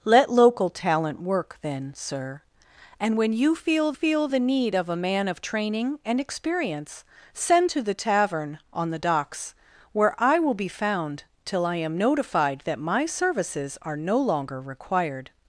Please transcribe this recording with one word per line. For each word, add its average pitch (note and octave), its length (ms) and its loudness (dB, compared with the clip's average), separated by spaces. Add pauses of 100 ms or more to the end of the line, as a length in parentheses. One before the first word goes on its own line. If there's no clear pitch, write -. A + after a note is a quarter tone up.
Let A#3+ 280 6
local A#3+ 400 6
talent D#3 500 0
work, F3+ 400 -4
then, C#3 340 -6
sir, C3+ 460 -8 (580)
and A3 160 0
when A3 180 2
you C#4 220 2
feel D#4 360 0
feel D4+ 360 0
the C4+ 120 0
need B3 360 2
of F3+ 120 0
a F3 80 -2
man F#3+ 340 0
of F3 120 -6
training A3 640 -4
and A#3+ 160 0
experience, C4+ 840 -6 (280)
send F4 380 4
to D4 120 -2
the G#3 120 -2
tavern F#3+ 640 0 (140)
on E3 180 -2
the D#3+ 80 -6
docks, D#3+ 560 -2 (380)
where G#3 260 4
I C#4 200 4
will D4+ 140 2
be F#3+ 140 -2
found E3+ 560 -4 (220)
till F3+ 200 0
I F3 120 0
am D#3+ 200 -2
notified F3+ 680 0
that D3 140 -2
my F#3 260 -2
services A3+ 760 -4
are D#3 120 -6
no E3+ 220 0
longer C#3+ 440 -2
required." C3+ 680 -4 (180)